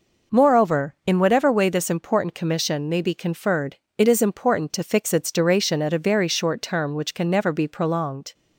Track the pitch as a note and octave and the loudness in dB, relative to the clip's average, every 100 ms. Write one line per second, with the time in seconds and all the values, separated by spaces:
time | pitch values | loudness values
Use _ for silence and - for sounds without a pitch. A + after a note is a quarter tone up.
0 | _ _ _ A3 C#4+ A#3+ G3 D3+ C#3 _ | _ _ _ 4 6 4 2 0 -4 _
1 | - F#3 F#3+ B3 C#4+ G#3+ F#3+ F3+ - E3+ | -2 2 4 4 2 2 0 0 -2 -4
2 | - G#3+ E3+ - E3 E3 - D3+ D3 E3+ | 0 -2 -2 -6 -4 -2 -2 -4 -2 -2
3 | F3 D#3+ E3+ E3 G#3+ E3+ C#3 - _ - | -2 -4 -6 -4 -2 -2 -4 -10 _ 0
4 | G#3+ A#3 G#3 - B3 G#3+ D3+ - - G#3+ | 2 4 2 0 -2 0 -2 -6 -2 -2
5 | - E3 - - E3 F#3+ - D#3 D3+ E3 | 0 -2 0 0 2 2 0 -2 0 -2
6 | F3 G#3 E3+ - E3 D3+ - F3 D3 D3 | 0 0 0 -2 -2 -4 -6 -4 -4 -4
7 | D3+ - E3+ F#3+ F#3+ D#3+ D3+ - D#3+ E3 | -8 -4 -2 0 0 -2 -4 -2 -2 -2
8 | D3+ C3+ - _ _ | -4 -8 -16 _ _